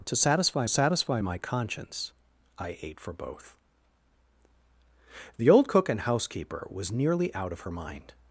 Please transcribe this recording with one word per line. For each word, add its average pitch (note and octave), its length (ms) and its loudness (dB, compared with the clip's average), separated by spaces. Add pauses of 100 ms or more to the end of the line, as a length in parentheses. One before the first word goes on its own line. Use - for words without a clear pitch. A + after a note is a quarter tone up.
To - 100 -4
satisfy D3 520 2
satisfy C#3+ 540 2
my F2+ 160 -2
conscience, - 760 -6 (440)
I F2 240 -8
ate D#2 200 -12
for F2 120 -10
both. D2 440 -12 (1800)
The A#2 140 6
old C4 180 8
cook F#3 220 4
and A2 140 -2
housekeeper - 680 -4
was F#2+ 220 -6
nearly E3 420 0
out F#2+ 180 -4
of E2+ 100 -10
her F#2+ 80 -8
mind. D#2 440 -10 (160)